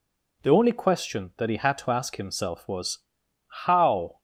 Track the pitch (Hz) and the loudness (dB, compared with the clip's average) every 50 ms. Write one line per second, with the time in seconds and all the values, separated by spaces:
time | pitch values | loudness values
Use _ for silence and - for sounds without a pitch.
0 | _ _ _ _ _ _ _ _ - 139 147 202 233 240 233 - - 190 180 - | _ _ _ _ _ _ _ _ 2 4 6 6 6 4 0 2 0 0 0 0
1 | - - - 110 92 90 _ - 113 110 110 101 - 139 139 - - - 120 123 | -2 -8 -8 -8 -8 -10 _ -6 -4 -4 -2 0 0 -2 -2 -2 -4 -4 -2 -2
2 | 135 - - - 101 92 - - 104 90 85 - - - 98 90 87 - - - | -4 -6 -10 -10 -10 -8 -6 -6 -6 -6 -6 -8 -8 -8 -8 -6 -6 -8 -10 -10
3 | _ _ _ _ _ _ _ _ _ _ - - - - 180 180 170 143 110 92 | _ _ _ _ _ _ _ _ _ _ -16 -6 0 2 4 4 4 4 2 0
4 | 85 82 - _ | -2 -6 -10 _